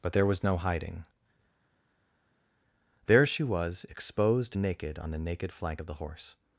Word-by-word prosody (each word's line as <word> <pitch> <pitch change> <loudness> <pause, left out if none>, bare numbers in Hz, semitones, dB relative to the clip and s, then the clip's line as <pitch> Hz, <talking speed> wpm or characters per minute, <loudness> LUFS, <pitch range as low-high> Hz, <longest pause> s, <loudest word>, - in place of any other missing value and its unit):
But 90 - -5
there 100 0 +5
was 100 -1 0
no 95 -2 +2
hiding. 85 -1 -4 2.0
There 120 +7 +9
she 155 - 0
was 90 - -2
exposed 110 +1 +1
naked 90 -5 -3
on 80 -2 -8
the 80 - -6
naked 85 +3 -6
flank 80 -4 -7
of 80 - -9
the 75 - -10
horse. 75 +1 -11
90 Hz, 155 wpm, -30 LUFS, 80-100 Hz, 2.0 s, There